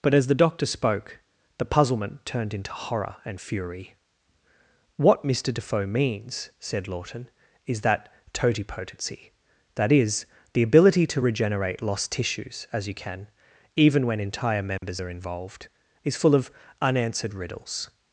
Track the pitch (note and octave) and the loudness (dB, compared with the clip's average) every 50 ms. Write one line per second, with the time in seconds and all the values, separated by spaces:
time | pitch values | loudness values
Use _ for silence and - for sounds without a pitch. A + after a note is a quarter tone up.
0 | - D3 C3 C#3+ B2+ C3 C#3 C3 E3 D#3+ D#3+ - D3 - - - - A#2 G#2 G2+ | 4 6 4 4 4 4 4 4 4 4 4 -2 -4 -4 -4 -2 0 0 0 -2
1 | - - - - _ _ _ _ _ _ _ - B2 - - D3+ D3 B2 B2+ A2 | -6 -12 -20 -20 _ _ _ _ _ _ _ -8 -6 2 4 4 4 4 2 -2
2 | G#2 G#2 - - _ - - B2 A2 G2+ G#2+ G2+ G2 - - - - - B2 A2 | -4 -8 -10 -12 _ -8 -6 -4 -4 -4 -6 -6 -8 -8 -10 -10 -8 -6 -4 -4
3 | F#2+ - G2 - _ A#2 G2 F2+ - - - G2 F#2 F2 F2 F#2 F#2+ - _ _ | -4 -6 -10 -12 _ -12 -12 -12 -8 -6 -6 -4 -4 -6 -8 -10 -14 -16 _ _
4 | _ _ _ _ _ _ _ _ _ _ _ _ _ _ _ _ _ _ _ - | _ _ _ _ _ _ _ _ _ _ _ _ _ _ _ _ _ _ _ 4
5 | C#3 F#3 G#3+ - - C#3+ B2+ - - C3+ A#2+ - - - - G#2 G2 G2 G#2 B2+ | 4 4 4 4 2 -2 -2 0 -2 -4 -6 -6 -6 -4 -2 -2 -2 -2 -2 0
6 | C#3+ C3 A2 G2 G#2 - - - - - _ _ - - - G#2 F#2 G#2 F#2 F2 | 0 -2 -2 -6 -10 -12 -12 -12 -12 -14 _ _ -10 -6 -6 -6 -6 -6 -8 -8
7 | F2 - - A#2+ B2 - _ _ _ _ _ _ _ - B2 G#2+ - A#2 G#2+ - | -10 -12 -14 -14 -16 -16 _ _ _ _ _ _ _ -6 -6 0 2 0 0 0
8 | - - _ _ _ - - - - A#2+ G#2+ G#2 G2+ - - - F#2 - - - | -2 -18 _ _ _ -12 -6 0 0 0 0 0 -6 -8 -10 -10 -12 -12 -12 -12
9 | - - - - - _ _ _ _ _ _ _ _ _ _ - G#2+ G#2+ D3 C#3+ | -12 -12 -12 -14 -18 _ _ _ _ _ _ _ _ _ _ 0 4 6 6 6
10 | A#2 G#2+ G#2+ - - _ _ _ _ _ _ B2 A#2 A2 C3 D#3 F3+ G3 - F3+ | 6 4 0 -4 -8 _ _ _ _ _ _ 0 2 8 8 8 8 8 6 4
11 | E3 D#3 - C#3+ B2 B2 A2+ G#2+ A2+ G#2 G#2 G2 G2 F#2 F#2 - A2 G#2 G2+ - | 0 2 0 0 0 0 0 0 -2 -2 -2 -2 -4 -4 -4 -4 -4 -4 -4 -4
12 | - - - - A#2 - - - - B2 - - - _ - A2 F#2+ G#2 G2 - | -6 -6 -4 -4 -4 -4 -4 -6 -10 -12 -14 -16 -12 _ -6 -6 -6 -6 -10 -8
13 | - G2+ F#2 F#2+ G2+ _ _ _ _ _ _ _ _ _ _ D#3+ D3+ D3+ C3+ C#3+ | -10 -10 -10 -10 -14 _ _ _ _ _ _ _ _ _ _ 6 6 6 6 4
14 | B2+ A#2+ A2 G#2+ G2+ G2 - - - A#2 G#2+ G2+ G2 G2 G2 F#2+ - F#2+ F2 F2+ | 0 0 0 -2 -4 -4 -6 -4 -4 -2 -2 -2 -2 -4 -6 -6 -6 -8 -8 -8
15 | F#2 F2 F2 F2+ F#2+ F2+ F2 F2 F#2 G2 - - - - _ _ _ _ _ _ | -8 -10 -10 -10 -10 -10 -8 -8 -10 -12 -14 -18 -20 -20 _ _ _ _ _ _
16 | _ D3 - - - D#3+ C#3+ C3+ B2 - _ - - - - _ - C3 B2+ B2+ | _ -6 -4 4 4 6 6 6 2 -2 _ -20 -20 -20 -6 _ 0 0 2 2
17 | A#2 A#2 A2+ - - G#2+ G#2 G2 F2+ F2 - - - - - - - - _ _ | 0 0 -2 -4 -6 -6 -6 -8 -8 -8 -10 -12 -12 -12 -10 -10 -10 -12 _ _
18 | _ _ | _ _